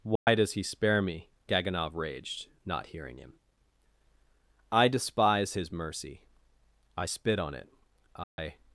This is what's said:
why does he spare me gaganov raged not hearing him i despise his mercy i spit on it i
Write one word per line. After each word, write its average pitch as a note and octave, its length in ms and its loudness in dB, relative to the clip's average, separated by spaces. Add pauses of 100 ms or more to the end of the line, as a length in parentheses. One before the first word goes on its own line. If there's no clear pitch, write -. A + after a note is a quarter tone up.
why A2 300 4
does G#2+ 200 4
he G2+ 100 -4
spare G#2+ 360 2
me F#2 300 -4 (180)
gaganov F2+ 460 0
raged D2+ 540 -8 (180)
not D#2+ 220 -4
hearing B1+ 300 -12
him B1+ 160 -20 (1400)
i A#2 160 6
despise G#2+ 680 2
his E2+ 180 -4
mercy D2+ 500 -8 (760)
i F2+ 120 -4
spit G#2 340 -2
on D2 140 -4
it - 160 -12 (440)
i E2+ 420 -10 (180)